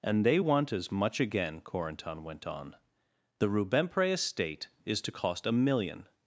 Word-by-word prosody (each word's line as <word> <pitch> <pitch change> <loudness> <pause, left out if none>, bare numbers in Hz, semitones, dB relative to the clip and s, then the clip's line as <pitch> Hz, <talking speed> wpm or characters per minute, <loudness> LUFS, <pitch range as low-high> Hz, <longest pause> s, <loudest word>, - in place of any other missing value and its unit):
"And 105 0 +2
they 155 +9 +7
want 145 -6 +3
as 90 -2 -3
much 100 +2 0
again," 95 - 0
Corentin 80 -2 -6
went 80 -2 -12
on. - - -8 0.6
"The 105 - +3
Rubempre 165 - +2
estate 80 - -2 0.2
is - - 0
to - - -4
cost 90 0 -3
a - - +2
million. 120 - +1
105 Hz, 165 wpm, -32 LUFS, 85-140 Hz, 0.6 s, they